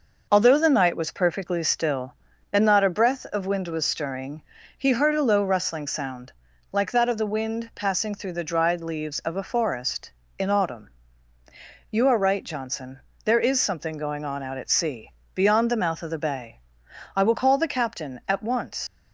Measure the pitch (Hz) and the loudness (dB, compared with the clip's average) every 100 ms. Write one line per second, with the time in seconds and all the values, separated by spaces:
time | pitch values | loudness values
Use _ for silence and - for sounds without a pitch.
0 | _ _ _ 208 233 294 311 254 175 170 | _ _ _ 6 8 6 6 6 4 2
1 | 160 - 180 196 180 170 160 - 156 135 | -6 0 0 0 -4 -2 -2 0 0 -2
2 | 127 _ _ _ _ 202 214 208 196 175 | -4 _ _ _ _ 2 6 6 4 4
3 | 240 269 - 202 185 196 175 160 151 - | 2 2 -6 -6 -2 -2 -2 -2 -2 -4
4 | 143 131 131 156 _ - - _ 269 233 | -4 -4 -8 -10 _ -20 -20 _ 0 2
5 | 302 302 269 208 196 185 - 160 143 - | 2 2 2 2 2 0 -2 -6 -6 -6
6 | 135 127 123 _ _ _ _ 196 196 240 | -6 -8 -14 _ _ _ _ -4 0 2
7 | 240 220 214 214 220 226 226 - 202 185 | 2 0 -2 -2 -2 -4 -8 -6 -4 -2
8 | 214 202 190 175 160 165 165 175 165 160 | -4 -6 -6 -6 -2 0 2 0 -4 -6
9 | 151 - - 170 190 240 220 123 - - | -6 -6 -6 -6 -2 -2 0 -2 -6 -8
10 | - _ _ - 190 202 175 117 104 _ | -14 _ _ -6 0 2 0 -4 -14 _
11 | _ _ _ _ - - - - _ 214 | _ _ _ _ -20 -20 -20 -20 _ 2
12 | 262 233 190 196 - 151 131 - 131 135 | 4 4 2 0 -4 -8 -6 -8 -10 -14
13 | - _ - 226 247 262 - 165 160 156 | -20 _ 0 2 2 0 -2 -2 -4 -4
14 | 147 147 147 139 135 135 - - 165 120 | -4 -4 -4 -6 -6 -8 -4 -2 -2 -6
15 | 113 _ _ - 196 214 233 226 175 160 | -14 _ _ 0 4 4 2 0 0 -2
16 | 160 156 151 139 117 - _ _ _ - | -6 -2 -2 -4 -8 -20 _ _ _ -20
17 | - - 196 226 254 269 311 254 233 - | -6 0 2 2 2 2 0 -2 -4 -4
18 | 143 127 - 196 208 247 123 - - _ | -10 -8 -4 -2 -2 -4 -4 -10 -12 _
19 | _ | _